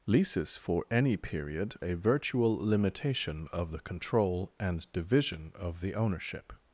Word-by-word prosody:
Leases - - +4
for - - -1
any 120 +1 +4
period 80 +3 -5
a 90 - -2
virtual 115 - +3
limitation 105 - 0
of 85 -2 -4
the 80 - -7
control 95 0 0
and 90 -5 -4
division 85 - +1
of 85 -1 -7
the 95 +2 -4
ownership. 105 -5 -3
95 Hz, 135 wpm, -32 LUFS, 85-110 Hz, -, Leases